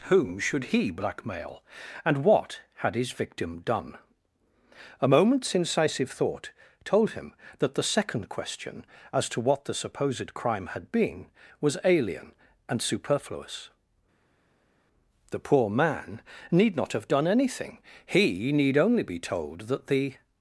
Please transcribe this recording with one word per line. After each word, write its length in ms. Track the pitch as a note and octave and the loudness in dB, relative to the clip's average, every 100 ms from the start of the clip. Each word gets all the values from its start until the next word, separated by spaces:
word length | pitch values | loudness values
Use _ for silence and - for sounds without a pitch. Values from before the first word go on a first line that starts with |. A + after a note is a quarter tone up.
Whom 340 | - F#3+ A2 F#2+ | 4 2 2 -4
should 260 | - D3 | -4 -4
he 260 | C3 A#3+ B2+ | 0 0 0
blackmail, 720 | E2+ G2+ - A2 F2 D2 C2 _ - - - | -2 -4 -4 -8 -8 -10 -14 _ -18 -16 -4
and 200 | E3 C#3 | 0 2
what 380 | D#3+ G#3 - - - - | 4 4 2 -16 -18 -4
had 180 | A2 | -2
his 160 | G#2 B2 | -2 -6
victim 480 | - - - E2+ E2+ | -6 -8 -6 -8 -6
done? 380 | G#2 G#2+ C#2 - _ _ _ _ _ _ _ - - - | -4 -4 -4 -18 _ _ _ _ _ _ _ -20 -20 -2
A 80 | C3 | 4
moment's 460 | C#3 G#3+ C4+ - | 6 6 2 0
incisive 560 | F#3 E3 - D#3 - C3 | -2 0 0 0 0 -6
thought 420 | - B2 - - _ - _ | -2 -2 -2 -14 _ -20 _
told 280 | - G3+ G#3+ | 2 2 2
him 240 | - D2 _ - - | -2 -14 _ -20 -4
that 160 | C3+ | -2
the 80 | - | 0
second 440 | - - - B2 F2+ | 0 0 0 -6 -6
question, 580 | - - - - - - - - | -8 -8 -10 -12 -12 -18 -20 -4
as 160 | C3+ - | -2 -2
to 120 | - | -2
what 240 | A#2 C#3+ | 0 0
the 100 | - | -2
supposed 580 | - G#2+ - C#3 A2 G2 | -6 -8 -2 -2 -2 -8
crime 340 | - A#2+ G#2+ F2 | -4 -2 -2 -6
had 240 | - F2+ | -10 -4
been, 360 | A#3 G3 F2 - _ - _ | 0 0 -4 -16 _ -20 _
was 180 | D3 D3 | -2 0
alien 500 | - F3 G#2+ D#2 - _ _ _ - | 2 2 0 -6 -12 _ _ _ -6
and 140 | A#2 | -4
superfluous. 880 | - B2 - C#3+ - D2+ - - - _ _ _ _ _ _ _ _ _ _ _ _ _ _ _ _ | -2 -4 -2 -2 -2 -12 -12 -16 -16 _ _ _ _ _ _ _ _ _ _ _ _ _ _ _ _
The 100 | G#2+ | -8
poor 300 | - C#3+ G#2+ | 2 4 4
man 520 | A2 D#3+ G2 - G2 - - - | 2 0 0 -8 -16 -16 -20 2
need 260 | E3+ A3+ D#3 | 4 4 2
not 180 | G2 | -2
have 140 | A#2 - | -4 0
done 200 | C#3 D#3+ | 2 4
anything. 520 | A3+ C4+ - - - - - - | 2 2 -2 -10 -12 -20 -20 0
He 460 | - G3 F2+ B2 | 4 4 2 0
need 240 | D3 C#3 C#3 | 2 4 4
only 280 | G3 A#3+ | 4 2
be 160 | - F2 | 0 -8
told 420 | - F2+ D2 E2 | -4 -4 -4 -10
that 260 | A2 C3+ - | -6 -6 0
the 280 | C#3 C3+ - _ _ | 0 0 -8 _ _